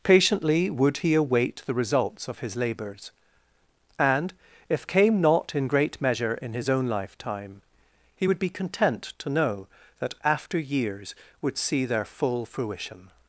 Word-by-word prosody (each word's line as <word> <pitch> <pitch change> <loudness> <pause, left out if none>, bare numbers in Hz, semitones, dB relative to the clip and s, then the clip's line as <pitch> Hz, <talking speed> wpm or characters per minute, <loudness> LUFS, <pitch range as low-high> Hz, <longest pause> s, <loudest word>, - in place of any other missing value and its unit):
Patiently 185 -3 +6
would 140 +2 +2
he 165 -2 +2
await 130 -6 +2
the 135 - -2
results 125 -3 0
of - - -8
his - - -7
labours, 110 -5 -5 0.9
and 140 +6 +3 0.3
if 160 -2 -2
came 200 +2 +5
not 160 +1 +4
in 140 -3 0
great 145 +4 +1
measure 120 -4 +1
in 120 -3 -8
his 120 +2 -3
own 130 -1 +2
lifetime, 100 -1 -6 0.5
he 185 - 0
would 190 -2 +2
be 190 -2 0
content 185 0 -1
to - - -7
know 135 -10 0 0.3
that - - -4
after 150 +4 +1
years 120 - -3 0.3
would - - -3
see 135 -3 +1
their 115 -4 -1
full 120 +2 -2
fruition. 105 -6 -8
130 Hz, 155 wpm, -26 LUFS, 115-155 Hz, 0.9 s, Patiently